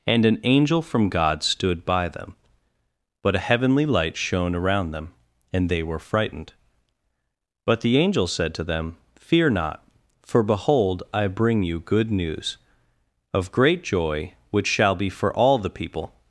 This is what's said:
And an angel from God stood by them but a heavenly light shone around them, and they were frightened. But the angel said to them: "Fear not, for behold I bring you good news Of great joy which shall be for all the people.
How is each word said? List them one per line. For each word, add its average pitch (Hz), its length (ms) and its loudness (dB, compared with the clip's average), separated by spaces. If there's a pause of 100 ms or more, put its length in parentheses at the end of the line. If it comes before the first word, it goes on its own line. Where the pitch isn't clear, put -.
And 113 180 4
an 110 180 2
angel 143 380 4
from 110 280 0
God 78 340 0
stood 87 420 -2
by 90 240 0
them - 260 -14 (840)
but 98 140 2
a 92 40 0
heavenly 131 460 2
light 85 320 0
shone 87 380 -2
around 92 360 0
them, 78 220 -12 (400)
and 92 160 0
they 85 140 0
were 80 160 -6
frightened. 92 540 -4 (1120)
But 117 160 2
the 120 160 2
angel 156 300 2
said 82 280 -4
to 85 80 -6
them: 80 340 -6 (180)
"Fear 165 360 2
not, 82 320 -2 (400)
for - 180 2
behold 101 600 0 (100)
I 104 140 -2
bring 107 360 0
you 85 160 -4
good 113 320 -2
news 87 460 -4 (760)
Of 92 180 -2
great 165 320 2
joy 80 500 -4 (160)
which 104 180 0
shall 98 280 2
be 95 140 -4
for - 240 -2
all 131 240 4
the 95 120 -4
people. - 440 -10 (180)